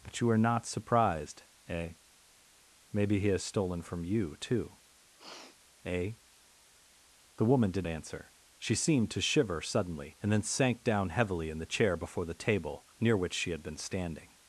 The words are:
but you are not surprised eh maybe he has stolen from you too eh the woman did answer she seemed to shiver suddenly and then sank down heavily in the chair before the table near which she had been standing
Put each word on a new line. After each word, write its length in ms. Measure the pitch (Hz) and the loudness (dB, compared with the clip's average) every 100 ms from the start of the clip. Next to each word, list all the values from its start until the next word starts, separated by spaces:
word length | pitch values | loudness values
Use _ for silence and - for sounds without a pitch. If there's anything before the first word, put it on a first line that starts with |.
but 160 | - - | -10 0
you 100 | 120 | 4
are 80 | 110 | 4
not 280 | 117 117 | 4 2
surprised 760 | - - - 120 110 80 73 - - - - | -2 -8 2 4 4 2 -6 -14 -20 -20 -8
eh 260 | 87 82 82 - _ - _ _ _ _ _ _ | -6 -6 -10 -20 _ -20 _ _ _ _ _ _
maybe 280 | 107 104 104 | 0 2 4
he 80 | 101 | 4
has 160 | 92 | 2
stolen 380 | - 110 92 87 | 0 -2 0 -4
from 220 | 80 87 | -6 -6
you 320 | 85 110 85 73 | -2 -2 -2 -6
too 400 | - 120 80 - - - _ _ - - - - _ _ 92 | -2 -2 -2 -12 -20 -20 _ _ -18 -18 -20 -20 _ _ -4
eh 280 | 90 92 113 - - _ _ _ - _ _ _ _ _ - | -2 -2 -6 -20 -20 _ _ _ -20 _ _ _ _ _ 0
the 80 | 110 | 4
woman 260 | 135 104 | 4 4
did 140 | 92 | 0
answer 480 | 85 80 - - - _ _ _ | -4 -6 -8 -14 -16 _ _ _
she 180 | - | -2
seemed 360 | 113 - 147 104 | 0 2 2 2
to 100 | - | 0
shiver 400 | - - 113 80 | 2 2 2 -2
suddenly 560 | - 113 90 78 71 - | -2 -2 -2 -6 -10 -6
and 100 | 104 | 0
then 100 | 107 | 2
sank 420 | 98 - 131 117 | 0 0 2 2
down 260 | - 104 92 | 0 0 0
heavily 400 | 82 107 87 80 | 0 0 0 -4
in 100 | 80 | -6
the 60 | |
chair 300 | 80 - 107 | -6 2 2
before 300 | 85 87 - | 2 -4 -6
the 80 | 82 | -6
table 540 | 80 - 101 76 71 - - | -4 0 0 -2 -10 -14 0
near 160 | 117 | 2
which 180 | 107 90 | 2 0
she 180 | - - | -2 -4
had 120 | 80 | -6
been 140 | 78 78 | -8 -10
standing 580 | - 95 87 76 - - | -6 -4 -4 -8 -14 -20